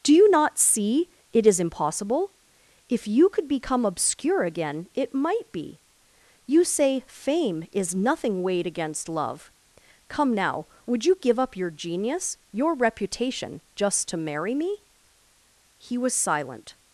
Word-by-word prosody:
"Do 295 - +7
you 405 +7 +10
not 305 -5 +4
see 235 - +5 0.2
it 230 0 +4
is 210 -4 +7
impossible? 200 - -2 0.6
If 230 -3 -2
you 290 - +6
could 425 -5 -3
become 260 -4 -1
obscure 275 - +1
again, 165 -1 -5
it 260 -1 -3
might 340 +11 -2
be. - - -11 0.7
You 320 +7 +5
say 270 -6 +2
fame 260 - -2
is 190 -2 -2
nothing 235 - 0
weighed 180 -1 -1
against 160 -2 -5
love. 160 -2 -6 0.6
Come 290 -5 +1
now, 185 -6 -2 0.2
would 245 +4 -2
you 370 +1 +6
give 245 -5 +2
up 260 -4 -1
your 180 -2 -4
genius, 180 - -4
your 285 +11 0
reputation, 230 - -3 0.2
just 200 -2 +1
to 185 - -5
marry 160 +7 -4
me?" 355 +8 -3 1.0
He 245 - -8
was 250 0 -1
silent. 145 - -1
230 Hz, 145 wpm, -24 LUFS, 180-285 Hz, 1.0 s, you